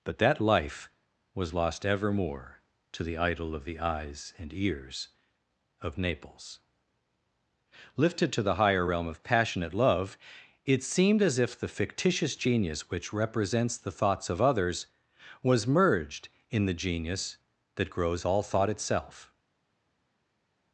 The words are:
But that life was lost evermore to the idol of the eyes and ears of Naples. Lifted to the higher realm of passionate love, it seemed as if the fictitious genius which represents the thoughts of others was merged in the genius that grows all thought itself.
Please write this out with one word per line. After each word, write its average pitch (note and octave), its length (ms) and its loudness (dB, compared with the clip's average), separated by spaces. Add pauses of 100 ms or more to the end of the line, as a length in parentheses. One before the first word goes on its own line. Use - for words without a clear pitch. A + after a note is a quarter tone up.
But E2+ 140 -6
that A#2+ 240 4
life G2 480 2 (460)
was F2 180 -4
lost E2+ 320 0
evermore G2 720 -2 (320)
to - 120 -8
the E2 140 -4
idol E2 360 -2
of D2+ 120 -8
the E2 140 -8
eyes D#2 580 -6
and D#2 160 -10
ears D#2 560 -4 (720)
of - 180 -6
Naples. - 640 -8 (1400)
Lifted D#3+ 380 2
to A2+ 100 0
the G2 120 2
higher G2 300 4
realm F2 240 0
of D#2+ 160 -10
passionate G2 500 0
love, G2 440 2 (480)
it C3+ 180 2
seemed G3+ 380 2
as D#3 160 2
if B2 220 0
the G2+ 80 -4
fictitious - 680 -2
genius G2 540 0
which - 240 -6
represents A2 640 0
the - 140 -6
thoughts G2 380 0
of F2+ 120 0
others G#2+ 460 2 (560)
was B2 240 2
merged C3 640 2 (200)
in G#2 160 2
the F#2 80 2
genius E2+ 640 -4 (380)
that F#2+ 140 -2
grows F2 340 -2
all F#2+ 200 2
thought G2 260 0
itself. - 640 -6 (1400)